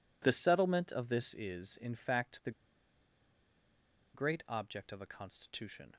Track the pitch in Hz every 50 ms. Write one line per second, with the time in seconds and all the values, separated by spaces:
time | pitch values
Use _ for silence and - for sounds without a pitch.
0 | _ _ _ _ - 131 123 - - 175 175 175 190 180 180 175 180 - - 127
1 | 120 117 120 120 120 - - - 110 98 90 87 92 - - - 113 120 120 -
2 | - - 127 120 120 _ - - _ 123 113 _ _ _ _ _ _ _ _ _
3 | _ _ _ _ _ _ _ _ _ _ _ _ _ _ _ _ _ _ _ _
4 | _ _ - - 139 151 160 160 - - 117 110 101 - - 101 98 - 104 95
5 | 98 - - - 101 92 - - - - - - 113 98 - - 71 57 -